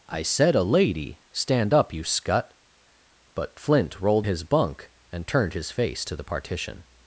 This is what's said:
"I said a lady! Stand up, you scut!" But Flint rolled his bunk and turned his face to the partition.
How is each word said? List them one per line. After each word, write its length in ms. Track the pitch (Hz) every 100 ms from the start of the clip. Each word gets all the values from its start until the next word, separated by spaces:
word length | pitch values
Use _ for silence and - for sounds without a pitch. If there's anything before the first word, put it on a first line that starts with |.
| -
"I 160 | 80
said 320 | 80 - 156
a 80 | 135
lady! 560 | 92 160 175 78 67 - _
Stand 440 | - - 127 107
up, 180 | 147 -
you 100 | 80
scut!" 520 | - - - 104 - _ _ _ _ _ _ _ _
But 240 | - - -
Flint 420 | - 147 80 -
rolled 240 | 98 107
his 200 | 104 85
bunk 480 | 80 151 98 78 - _ _
and 120 | 87
turned 280 | 85 143 92
his 180 | 82 80
face 340 | - 120 - -
to 100 | 80
the 80 |
partition. 600 | 71 78 - 87 - 53 - _